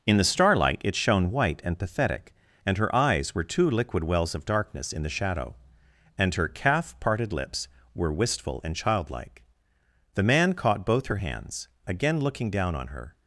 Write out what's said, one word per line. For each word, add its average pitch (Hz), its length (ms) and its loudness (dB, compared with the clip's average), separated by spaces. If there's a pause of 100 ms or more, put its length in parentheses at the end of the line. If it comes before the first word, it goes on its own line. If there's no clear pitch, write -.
In 107 120 6
the 98 60 6
starlight 131 600 4
it 101 120 -2
shone 95 360 2
white 107 320 -2
and 85 140 -2
pathetic. - 560 -4 (320)
And 98 120 0
her 107 180 0
eyes 120 380 0
were 85 100 -2
two 170 260 0
liquid 104 340 -2
wells 85 320 0
of 76 100 -8
darkness 107 480 -4
in 78 100 -4
the 76 60 -4
shadow, 76 460 -6 (640)
and 95 180 2
her 80 140 0
calf - 520 -2
parted 110 320 0
lips - 360 -6 (260)
were 82 180 0
wistful 76 500 -4
and 78 120 -4
childlike. 85 680 -4 (720)
The 95 80 0
man 160 300 4
caught 104 320 0
both 120 220 2
her 107 100 -2
hands, 73 520 -8 (180)
again 143 340 0
looking 135 300 -2
down 92 240 0
on 65 140 -6
her. 64 280 -12 (100)